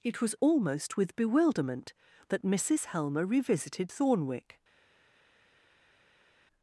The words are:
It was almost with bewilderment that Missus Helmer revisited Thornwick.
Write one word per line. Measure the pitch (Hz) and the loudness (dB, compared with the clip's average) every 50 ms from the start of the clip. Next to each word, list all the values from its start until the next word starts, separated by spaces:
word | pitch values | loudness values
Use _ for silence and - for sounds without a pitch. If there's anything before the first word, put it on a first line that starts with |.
| _ | _
It | 240 220 - | -6 -4 -2
was | 240 214 - _ | -2 -4 0 _
almost | - 302 339 294 202 147 135 156 - - - | 2 4 4 4 2 0 -2 -2 -6 -6 -2
with | - 196 180 - | -2 -2 -2 0
bewilderment | - 226 220 220 302 339 320 - - 143 127 127 127 - - - _ _ _ - - - _ | -2 -2 2 4 4 4 4 2 2 -2 -2 -4 -6 -10 -14 -20 _ _ _ -20 -20 -6 _
that | 196 - - | -4 -2 0
Missus | 196 196 196 - - 311 302 - | 0 0 0 2 0 0 0 0
Helmer | - - 170 151 143 143 151 175 | -4 -4 -2 -2 0 0 -2 -2
revisited | 185 233 277 254 - 214 151 - - - - 185 | 0 0 0 2 2 0 0 0 -8 -6 -6 -6
Thornwick. | 180 - - 277 269 247 185 151 131 127 123 _ _ - _ _ _ _ _ _ _ _ _ _ _ _ _ _ _ _ _ _ _ _ _ _ _ _ _ _ _ _ _ _ _ _ _ _ _ _ _ _ _ _ _ | -8 -2 -2 2 2 2 2 0 -4 -6 -8 _ _ -20 _ _ _ _ _ _ _ _ _ _ _ _ _ _ _ _ _ _ _ _ _ _ _ _ _ _ _ _ _ _ _ _ _ _ _ _ _ _ _ _ _